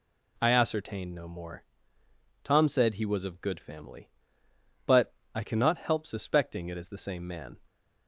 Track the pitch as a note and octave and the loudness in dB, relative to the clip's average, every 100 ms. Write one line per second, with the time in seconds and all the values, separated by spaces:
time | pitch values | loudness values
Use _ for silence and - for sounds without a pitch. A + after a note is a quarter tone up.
0 | _ _ _ _ A#2+ B2 A#2+ G#2+ - G2+ | _ _ _ _ 4 4 4 0 -4 -8
1 | F2+ F2 E2+ F2 E2 E2 _ _ _ _ | -6 -8 -10 -10 -10 -12 _ _ _ _
2 | _ _ _ _ - D3 D#3 - A#2 G2+ | _ _ _ _ 2 4 4 4 2 2
3 | G#2+ G#2 F#2 D#2+ G2+ F2+ - D2+ C#2 B1 | -2 -2 -4 -6 -6 -6 -10 -14 -12 -16
4 | - _ _ _ _ _ _ _ - B2+ | -18 _ _ _ _ _ _ _ 4 4
5 | - _ _ A2+ G#2+ A2+ C3 E3+ - D#3+ | 4 _ _ -8 -2 2 2 2 0 -2
6 | - A2 - D3 C#3+ G#2 E2+ F2 E2+ G2 | 0 -8 0 0 0 -6 -6 -8 -8 -10
7 | - F2+ F2 F2 B1+ - _ _ _ _ | -6 -6 -6 -8 -10 -14 _ _ _ _